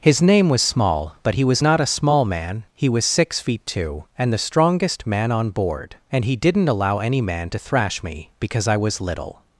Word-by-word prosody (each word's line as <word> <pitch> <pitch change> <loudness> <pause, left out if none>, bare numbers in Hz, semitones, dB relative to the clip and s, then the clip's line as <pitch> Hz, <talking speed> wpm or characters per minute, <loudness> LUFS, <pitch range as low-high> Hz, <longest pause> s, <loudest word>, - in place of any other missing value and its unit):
His 155 -3 +5
name 190 +1 +6
was 125 -5 +3
Small, 80 -4 0
but 110 - -1
he 135 - +1
was 130 +2 +2
not 155 +1 +4
a 145 - +1
small 145 -1 +3
man; 90 +4 -6
he 140 - -1
was 115 -2 +1
six 170 -2 +2
feet 120 -3 -5
two, 80 -4 -6
and 125 -2 -1
the 110 - -1
strongest 170 - +1
man 110 +1 -1
on 110 -1 -1
board, - - -5 0.2
and 130 -5 0
he 130 - 0
didn't 180 - +2
allow 100 -5 0
any 125 +5 -1
man 85 -4 -5
to - - -6
thrash - - -2
me, 80 0 -11
because 115 0 -3
I 105 - +3
was 105 0 -2
little. 90 -3 -8
115 Hz, 220 wpm, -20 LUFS, 100-145 Hz, 0.2 s, name